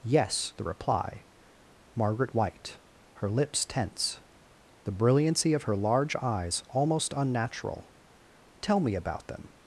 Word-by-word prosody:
"Yes," 140 +6 +2
the - - -8
reply. - - -2 0.7
Margaret 110 +3 0
white, 110 -5 -2 0.4
her 100 - -4
lips 140 +5 +2
tense, - - -2 0.6
the 105 - -4
brilliancy 145 - +4
of 150 - +1
her 105 - 0
large 120 +9 +2
eyes 100 -9 -1
almost 150 +4 +1
unnatural. 125 -4 -3 0.7
"Tell 205 -1 +3
me 120 - +1
about 90 - -5
them." - - -13
125 Hz, 125 wpm, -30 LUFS, 110-145 Hz, 0.7 s, brilliancy